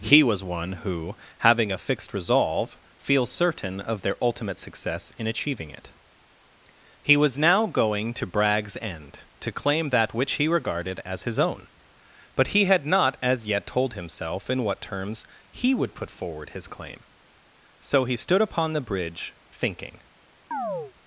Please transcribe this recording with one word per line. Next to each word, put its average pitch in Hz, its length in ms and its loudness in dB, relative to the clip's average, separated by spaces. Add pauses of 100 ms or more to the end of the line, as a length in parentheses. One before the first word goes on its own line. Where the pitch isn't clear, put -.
He 139 220 8
was 104 200 2
one 87 280 -2 (100)
who, 87 340 -4 (220)
having 113 340 4
a 95 60 0
fixed - 340 -4
resolve, 101 680 0 (180)
feels 135 340 2
certain 101 480 0
of 101 220 -4
their 98 180 -2
ultimate 110 380 -2
success - 580 -6
in 110 120 -4
achieving 113 420 -4
it. - 240 -18 (1080)
He 147 120 4
was 143 220 4
now 180 300 4
going 113 480 0
to - 100 -4
Bragg's 104 520 2
End 78 420 -10 (220)
to 113 100 -4
claim 151 400 0
that 113 240 2
which 123 180 0
he 147 140 0
regarded 92 580 -2
as 95 180 -6
his 113 140 -2
own; 147 300 0 (680)
but 135 120 4
he 202 180 2
had 180 180 4
not 147 380 2
as 127 240 2
yet 104 220 0
told 127 260 0
himself 87 560 -6
in 131 140 0
what 101 180 -2
terms 98 460 -6 (240)
he 262 240 2
would 131 180 -2
put - 160 -8
forward 78 400 -8
his - 180 -8
claim. - 360 -14 (760)
So 135 260 2
he 120 100 0
stood 180 260 2
upon 160 320 0
the 151 80 0
bridge 90 540 -6 (160)
thinking. - 500 -6 (1040)